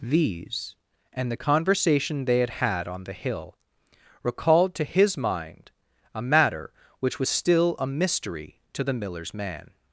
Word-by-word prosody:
These, 120 Hz, -, -1 dB, 0.4 s
and 125 Hz, -1 st, -3 dB
the 120 Hz, -, -4 dB
conversation 150 Hz, -1 st, +2 dB
they 125 Hz, -1 st, +3 dB
had 125 Hz, -1 st, +2 dB
had 115 Hz, -8 st, -1 dB
on 90 Hz, +1 st, -8 dB
the 95 Hz, -, -9 dB
hill, 90 Hz, -, -6 dB, 0.7 s
recalled 165 Hz, +8 st, +4 dB
to 155 Hz, -, -1 dB
his 190 Hz, +5 st, +3 dB
mind 80 Hz, -2 st, -5 dB, 0.4 s
a 110 Hz, -, -5 dB
matter 150 Hz, +6 st, +3 dB, 0.3 s
which 130 Hz, -1 st, -2 dB
was 135 Hz, -, +1 dB
still 170 Hz, 0 st, +3 dB
a 130 Hz, -, -2 dB
mystery 135 Hz, -, -2 dB
to 135 Hz, -, -3 dB
the 135 Hz, -, 0 dB
miller's 95 Hz, -7 st, -7 dB
man. 100 Hz, -7 st, -7 dB
130 Hz, 150 wpm, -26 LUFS, 100-160 Hz, 0.7 s, recalled